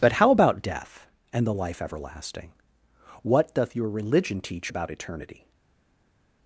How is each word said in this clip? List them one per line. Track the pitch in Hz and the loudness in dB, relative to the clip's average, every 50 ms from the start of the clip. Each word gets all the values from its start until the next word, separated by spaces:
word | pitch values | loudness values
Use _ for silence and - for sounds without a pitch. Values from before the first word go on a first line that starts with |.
But | 123 120 113 | 6 4 6
how | - 208 247 | 6 6 6
about | 269 208 202 127 95 98 - | 8 6 6 4 4 0 -6
death? | 98 82 64 - - - - - _ _ _ _ _ | -8 -8 -8 -10 -14 -20 -20 -20 _ _ _ _ _
And | - 120 117 | -2 0 0
the | 110 107 | 0 0
life | 98 92 85 85 - | -2 -4 -6 -6 -8
everlasting? | 82 - - 78 71 71 71 71 - - - 80 80 82 _ _ _ _ _ _ _ _ _ _ _ - - - | -8 -8 -8 -10 -12 -12 -12 -12 -14 -12 -12 -12 -14 -16 _ _ _ _ _ _ _ _ _ _ _ -20 -20 -10
What | - 107 123 143 160 - _ | 0 2 2 2 2 0 _
doth | 143 120 - - | -4 -4 -2 -4
your | 120 113 | -6 -4
religion | 107 104 107 104 107 131 175 185 - 101 95 | -4 -4 -6 -2 2 2 2 2 0 -6 -6
teach | - - 90 85 - - | -6 -8 -10 -10 -10 -8
about | - 90 82 78 | -6 -6 -6 -6
eternity?" | 78 - - - 85 80 73 - - _ _ _ _ _ _ _ _ _ _ _ _ _ _ _ _ _ _ _ _ _ _ | -8 -12 -10 -10 -10 -10 -12 -14 -18 _ _ _ _ _ _ _ _ _ _ _ _ _ _ _ _ _ _ _ _ _ _